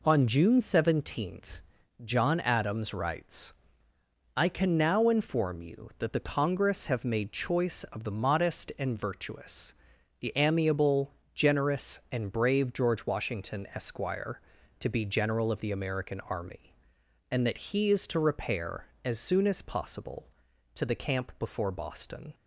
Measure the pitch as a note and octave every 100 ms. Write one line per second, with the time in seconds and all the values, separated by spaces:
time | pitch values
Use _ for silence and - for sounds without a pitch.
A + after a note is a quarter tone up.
0 | D#3 D#3 B2 B2+ F#3+ B3+ - F3 E3 D#3+
1 | - - F#2 F2+ - - - _ _ -
2 | A2+ A#2+ B2 E3+ - A#2 G2+ A2 G#2+ F#2+
3 | E2+ E2 - - - - _ _ _ _
4 | _ _ _ - F3 - F#3+ D#3+ D#3 G3+
5 | A#3 A3+ - B2+ F#2 F2 E2 - - -
6 | A2+ A#2 - - D#3 F#3 G3+ G3 - B2+
7 | B2+ A2 G2+ - - F3 F3+ - - A2+
8 | A2+ G#2 B2+ D#3 F3 - - - C3 A2
9 | G#2 - - - - - - - - -
10 | _ _ A#2+ C#3 D3+ E3 D#3 D3 D3 C#3
11 | C#3 _ _ - D3 C#3+ C#3+ C#3+ - -
12 | _ B2 G2+ A2+ B2 C3+ C3 - B2 A2+
13 | - G2+ - A2 - G2+ G2+ - - -
14 | F#2 F#2+ G2+ - _ - _ _ B2 A2+
15 | G#2 A2 G#2+ A2 A2+ G#2+ G#2+ G2 F#2+ F#2+
16 | - F#2+ - F2+ F2+ - _ _ _ _
17 | _ _ _ B2+ A#2+ - - G3+ G#3 G3+
18 | - E3 D#3 - - F#2+ E2+ F2+ - _
19 | B2+ A#2 - F#3 G3+ F#3+ - F2+ - -
20 | - - - _ _ _ _ - A#2+ A#2
21 | - C3 B2 - A2+ - G2+ F2 D#2 -
22 | - - D3 -